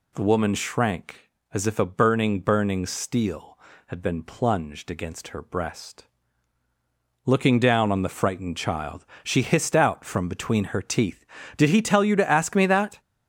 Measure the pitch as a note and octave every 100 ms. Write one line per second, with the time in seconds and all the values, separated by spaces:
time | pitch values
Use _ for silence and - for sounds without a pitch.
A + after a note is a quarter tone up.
0 | _ - G2+ A2 G#2+ G2 - - A#2 D#2+
1 | - - _ _ _ G2+ G#2+ G#2+ F#2+ F#2
2 | A2+ A2+ A2 G2+ F#2 G#2 G2+ F#2 F2 -
3 | - B2+ G#2 D2 - _ - - _ F2
4 | F2+ E2+ D#2+ - A#2+ G2 D2+ D2 - E2
5 | E2 D#2+ - D#2+ D2+ F2+ E2 - - -
6 | _ _ _ _ _ _ _ _ _ _
7 | _ _ - C3+ C#3 B2 B2 A#2 G#2+ G2
8 | F#2 - G2+ F#2+ F#2 E2 - D#2+ D2 E2+
9 | _ - - C#3 A#2+ E3 - D#3 C#3 -
10 | - G2+ F2+ F#2+ - A2 G2 G2+ - -
11 | G2+ - _ - - - D3 G#3+ A3 G3+
12 | G3+ G3+ G3 D3+ E3 G3 F#3+ F#3+ G#3 -
13 | _ _